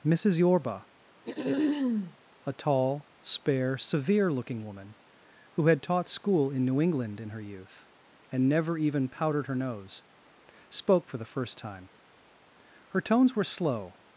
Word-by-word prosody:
Missus 165 +4 +3
Yorba, 180 0 +3 1.6
a 140 - -2
tall, 140 0 0
spare, 135 -2 0
severe 175 - +2
looking 125 -4 -5
woman, 100 0 -15 0.6
who 165 -2 +1
had 160 -4 +6
taught 180 -1 0
school 175 -9 +1
in 130 -2 -1
New 130 +3 +2
England 125 -11 -1
in 110 - -10
her 110 +1 -10
youth, 100 -2 -15 0.5
and 130 0 +3
never 165 +2 +1
even 145 -4 +1
powdered 150 0 -1
her 135 0 -5
nose, 120 -7 -6 0.7
spoke 185 -3 +2
for 130 - -8
the 115 - -9
first 125 0 -6
time. 95 -4 -12 1.0
Her 190 - 0
tones 250 +5 +5
were 205 - +2
slow 120 - -3
135 Hz, 140 wpm, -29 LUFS, 120-165 Hz, 1.6 s, had